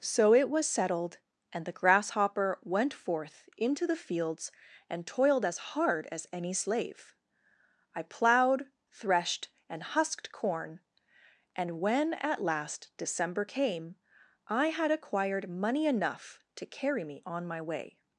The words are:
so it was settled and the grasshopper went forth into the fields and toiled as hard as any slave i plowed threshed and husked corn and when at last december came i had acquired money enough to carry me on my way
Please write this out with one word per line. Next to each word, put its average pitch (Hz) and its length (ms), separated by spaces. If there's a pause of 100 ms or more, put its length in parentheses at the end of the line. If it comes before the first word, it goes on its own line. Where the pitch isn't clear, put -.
so 214 300
it 254 160
was 302 160
settled 175 540 (340)
and 165 120
the 180 60
grasshopper 196 920
went 208 280
forth - 640
into 285 300
the 339 100
fields 165 560 (380)
and 170 160
toiled 262 400
as 175 140
hard 269 520
as 165 220
any 180 200
slave - 600 (800)
i 170 80
plowed 254 640 (260)
threshed - 580 (200)
and 165 140
husked - 480
corn 165 480 (760)
and 175 240
when 254 360
at - 260
last 156 560
december 175 480
came 196 520 (520)
i 262 200
had 320 220
acquired 196 600
money 220 360
enough 196 540 (160)
to - 80
carry 269 400
me 147 220
on 175 200
my 165 140
way 160 400 (180)